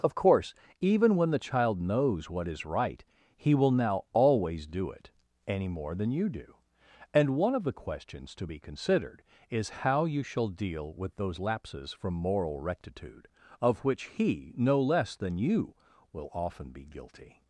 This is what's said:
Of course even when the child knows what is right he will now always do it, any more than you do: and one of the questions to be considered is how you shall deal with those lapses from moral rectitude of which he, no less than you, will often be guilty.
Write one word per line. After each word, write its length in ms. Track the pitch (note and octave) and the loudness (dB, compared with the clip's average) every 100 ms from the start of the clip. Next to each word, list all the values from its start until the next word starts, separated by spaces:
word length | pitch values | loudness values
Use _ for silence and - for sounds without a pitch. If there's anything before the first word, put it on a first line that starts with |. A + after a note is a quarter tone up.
Of 120 | D#3+ | 0
course 380 | - F#3+ - - - - _ | 4 6 6 4 -16 -20 _
even 360 | F#3 G#3+ A3+ | 2 4 6
when 140 | F#3+ E3 | 4 4
the 160 | D#3 | 0
child 340 | - C3 A#2+ F#2 | 0 0 2 0
knows 480 | F2 A2+ C#3 F2 D2+ | 0 2 2 0 -4
what 200 | F2 E2+ | -6 -4
is 180 | D#2 | -6
right 380 | D2+ F2+ A#2 B1+ - _ _ _ | -4 -2 -2 -6 -18 _ _ _
he 160 | D3 | 2
will 180 | C#3+ C3+ | 4 6
now 340 | B2+ A#2 G2 - | 4 2 0 0
always 520 | A2+ C3+ C3 E2+ E2 | 4 6 6 2 -4
do 240 | D#2 F2+ F2+ | -6 -4 -6
it, 200 | - - _ _ _ - | -8 -20 _ _ _ -6
any 200 | G2 F#2 | -4 -4
more 280 | E2 D2 | -6 -6
than 160 | F2 A2 | -4 -2
you 180 | C#3+ G#3 | -2 -4
do: 260 | A#2 - - _ _ _ - - | -6 -14 -20 _ _ _ -20 0
and 220 | D3 D3 | 2 4
one 180 | C3+ G#3+ | 2 0
of 100 | C4 | 0
the 100 | D#3 | -4
questions 600 | - - D2+ - C#2+ C2+ | -6 -8 -8 -10 -16 -14
to 140 | - | -10
be 140 | F2 D2+ | -10 -8
considered 640 | - D2+ - F#3 F#2+ - _ _ _ | -12 -8 0 0 0 -14 _ _ _
is 340 | A#2 G#2 - | -4 -4 -2
how 220 | C3+ C#3 | 0 2
you 180 | E3 C#3+ | 0 -2
shall 240 | C3 - A2+ | -4 -2 -4
deal 460 | F2+ G2+ D#2 D2+ | -2 -4 -4 -8
with 240 | E2+ F#2 - | -8 -8 -4
those 240 | G2 E2+ | -6 -4
lapses 540 | G2 A2 - C#2+ C#2 | -4 -4 -8 -14 -12
from 220 | - F#2+ | -8 -4
moral 460 | F2 F2+ G2+ E2+ C#2+ | -2 0 0 -2 -4
rectitude 720 | D#2+ F2 - - C#2+ - - _ - - | -6 -6 -12 -16 -16 -18 -20 _ -20 0
of 240 | A#2+ A#2 C3+ | 0 2 0
which 180 | B2+ - | -2 -6
he, 460 | - A3 E2 - - | -2 0 0 -6 0
no 240 | B2 C#3 | 2 4
less 340 | C3 E3 A#2+ - | 4 0 -2 -6
than 220 | F#2+ F2 | -4 0
you, 380 | B2+ G#3+ G2 _ _ _ _ | 0 0 -2 _ _ _ _
will 180 | D#2+ C#2+ | -12 -8
often 380 | F2 F2 - C2+ | -6 -6 -6 -14
be 120 | B1 | -14
guilty. 580 | C#2 C2+ B1+ - B1 _ | -14 -16 -16 -20 -20 _